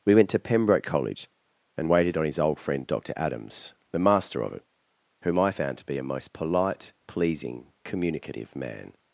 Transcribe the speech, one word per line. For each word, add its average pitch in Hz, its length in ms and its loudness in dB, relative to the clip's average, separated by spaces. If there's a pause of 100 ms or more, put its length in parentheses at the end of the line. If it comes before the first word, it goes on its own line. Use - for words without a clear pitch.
We 101 120 8
went 107 160 8
to 104 80 0
Pembroke 110 440 2
College, 60 440 -4 (500)
and 78 140 0
waited 87 280 4
on 80 80 0
his 76 140 -2
old 78 200 2
friend 69 280 -4
Doctor - 280 -4
Adams, 60 600 -6 (160)
the 85 80 -2
master 95 420 2
of 50 120 -4
it, - 120 -14 (580)
whom 87 160 2
I 98 120 4
found 69 300 -4
to - 60 -18
be 69 120 -4
a 65 60 -4
most 67 300 -8
polite, 90 600 -2 (140)
pleasing, 69 760 -4
communicative 80 720 -6
man. 53 400 -10 (180)